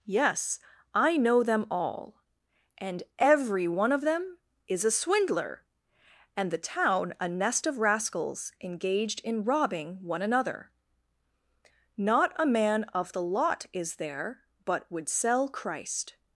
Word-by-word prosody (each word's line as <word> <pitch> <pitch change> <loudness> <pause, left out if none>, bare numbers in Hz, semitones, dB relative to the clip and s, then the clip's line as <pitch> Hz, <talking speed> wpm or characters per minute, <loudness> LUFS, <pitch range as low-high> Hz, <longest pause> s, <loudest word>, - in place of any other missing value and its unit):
Yes, - - +1 0.3
I 320 +2 +4
know 240 -2 +5
them 220 -2 +1
all, - - -5 0.6
and 185 -3 -7 0.2
every 255 -11 +5
one 195 +8 +2
of 285 0 +2
them 335 +4 -1 0.3
is 185 +1 -1
a 220 - +3
swindler, 385 - +1 0.7
and 195 -2 -1
the 165 - -2
town 185 - 0
a 180 - -2
nest 205 - +1
of 305 -4 -1
rascals 215 0 0
engaged 190 +4 -2
in 225 -2 -3
robbing 190 - -1
one 170 -1 -5
another. 245 +6 -1 1.2
Not 225 - +3
a 320 - +2
man 215 -5 +3
of 180 -2 -4
the 185 - -4
lot 200 - 0
is 170 -3 -5
there 185 - -7 0.2
but 180 -2 -3
would 160 -4 -5
sell 245 +3 +2
Christ. - - -5
215 Hz, 135 wpm, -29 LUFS, 185-260 Hz, 1.2 s, know